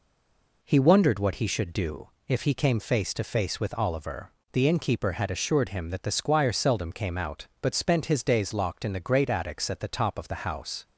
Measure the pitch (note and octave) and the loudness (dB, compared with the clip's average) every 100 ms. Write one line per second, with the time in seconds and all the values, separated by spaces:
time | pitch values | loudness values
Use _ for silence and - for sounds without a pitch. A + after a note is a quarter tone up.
0 | _ _ _ _ _ _ _ C#3+ C3+ G3+ | _ _ _ _ _ _ _ 6 8 8
1 | E3+ G2+ G2+ - G#2 - F2+ F#2+ E2 D#2 | 6 4 0 0 -2 -2 -2 -2 -2 -4
2 | - _ - C3 D3 C3+ C#3+ A2+ - A#2+ | -12 _ -4 -2 0 2 2 2 0 0
3 | F#2 - G#2+ A#2+ F#2 - G#2 - G2+ E2 | 0 -4 -2 -2 -2 -2 -4 0 -2 -2
4 | D#2 D2 - _ _ B2+ C3+ E3 - A#2+ | -6 -10 -12 _ _ 0 2 2 0 0
5 | G2 F2+ G2 F2+ - D3+ G#2+ G2+ E2 F#2 | 0 -2 -4 -4 0 0 0 -4 -6 -4
6 | G#2+ - - D3+ C3+ - C#3+ A2+ E2 - | -4 -4 0 2 2 2 0 0 -2 -4
7 | G2 F2 E2+ D2+ - _ C3+ - - E3+ | -4 -4 -6 -8 -16 _ -4 -2 0 0
8 | - D3 - A#2 G2 G#2 F2+ - A2 F#2+ | 2 0 2 0 0 -2 -2 -4 -6 -4
9 | - C3 C3+ G2+ E2 D2+ - F#2+ G2+ - | 0 2 2 -2 -4 -6 -6 -4 -6 -2
10 | G#2+ - - - F#2+ D2 - - - | -2 -2 -10 -8 -6 -6 -8 -12 -12